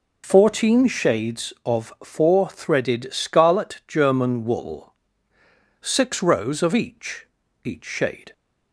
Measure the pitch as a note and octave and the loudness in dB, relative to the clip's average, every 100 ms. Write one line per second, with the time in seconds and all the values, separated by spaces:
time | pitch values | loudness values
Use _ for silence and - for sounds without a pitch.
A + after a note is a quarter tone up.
0 | _ _ - F#3+ G#3 - A3 A#3 C4 - | _ _ 4 4 4 2 2 2 2 0
1 | D#3 A2+ A2 A#2 - - - A#2 A2+ - | -2 -2 -4 -8 -12 -10 -4 -4 -4 -20
2 | - - D#3+ F#3+ F3+ - - D3 B2 A#2 | -18 0 2 2 0 -8 -2 0 0 -4
3 | B2 - - E3 E3 F#3+ F3+ - _ D#3+ | -6 -8 0 4 4 2 -4 -16 _ 0
4 | C#3 C3 B2+ A#2+ A2+ G2+ D#2 D2+ - _ | 2 2 0 -2 -2 -4 -4 -12 -16 _
5 | _ _ _ _ _ _ _ _ - - | _ _ _ _ _ _ _ _ -4 -2
6 | B3+ - F3 A2 A2 D3 E3+ A3 F#2 _ | -2 0 0 2 0 -2 0 0 -2 _
7 | - - _ _ _ _ - F2 - - | -16 -16 _ _ _ _ -12 -12 -12 -4
8 | C3 - - _ _ _ _ | -4 -4 -20 _ _ _ _